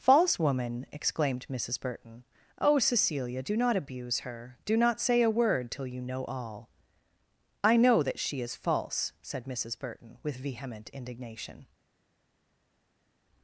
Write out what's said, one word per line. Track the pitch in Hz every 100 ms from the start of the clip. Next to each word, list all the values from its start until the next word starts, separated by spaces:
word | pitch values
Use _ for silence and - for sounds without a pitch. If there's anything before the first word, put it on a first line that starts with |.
"False | - 285 359 -
woman!" | 156 131 120 120 -
exclaimed | - - - 143 127 -
Missus | 131 - -
Burton. | 127 120 117 117 - _ _ -
"Oh, | 294 294
Cecilia, | - 240 - 143 123 127
do | 135
not | 220 247
abuse | 202 139 127 123 -
her, | 131 117 123 -
do | -
not | 226 240 226
say | - 240
a | 233
word | 220 233 143 120
till | -
you | 131 123
know | 123 131
all." | 131 131 117 107 110 _ _ _ _ _ _ _ _ _
"I | 214 233
know | 247 214
that | 139 -
she | - 135
is | 120
false," | - - 139 - - - _
said | - 135
Missus | 123 123 117
Burton, | - 127 - 113 113
with | 151 127
vehement | 139 120 131 110 107
indignation. | 135 123 120 120 113 - - 131 _ _ _ _ _ _ _ _ _ _ _ _ _ _ _ _ _